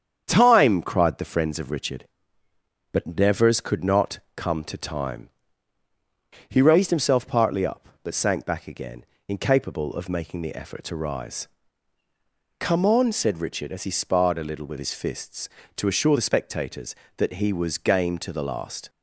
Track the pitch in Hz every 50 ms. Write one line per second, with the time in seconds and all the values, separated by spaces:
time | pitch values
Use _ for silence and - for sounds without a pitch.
0 | _ _ _ _ _ - - 190 240 247 233 208 156 120 101 87 82 - - 98
1 | 85 82 76 - - - - 85 80 78 76 80 76 64 73 69 - - 69 64
2 | - _ _ _ _ _ _ _ _ _ _ _ _ _ _ _ _ _ - -
3 | - - 85 80 98 101 101 - 117 113 117 - _ - 107 82 80 95 98 101
4 | - - - - _ _ _ - - 90 82 80 76 - - 85 - - 82 73
5 | 69 65 60 57 55 _ _ _ _ _ _ _ _ _ _ _ _ _ _ _
6 | _ _ _ _ _ _ - - - _ - 131 135 156 156 170 170 - 175 151
7 | - - 135 123 - - - 120 113 85 80 98 92 78 - - _ - _ _
8 | _ 85 80 - - 104 95 82 - - 85 80 - - - - 65 60 60 60
9 | - _ _ _ _ - 101 95 - - 135 135 - - 71 80 76 73 - 85
10 | 92 - 90 85 80 - - 87 82 78 - - - - - - - - 87 78
11 | 78 76 69 64 60 57 - - - _ _ _ _ _ _ _ _ _ _ _
12 | _ _ _ _ _ _ _ _ _ _ _ _ - - 175 175 185 202 220 247
13 | 254 240 208 - - 107 92 80 82 71 - - - 67 85 92 - 98 - -
14 | - _ 92 90 92 90 85 82 78 76 78 76 76 69 73 67 69 - - -
15 | - 78 65 - - - - - - - _ - - _ _ - - 101 - -
16 | - 156 147 120 107 - - - - _ - 80 71 67 - 69 60 - - _
17 | _ _ _ - 101 - - 90 104 104 98 85 87 85 80 - _ - 98 95
18 | 90 87 87 85 - - 76 76 71 69 64 57 50 50 - - - - _ _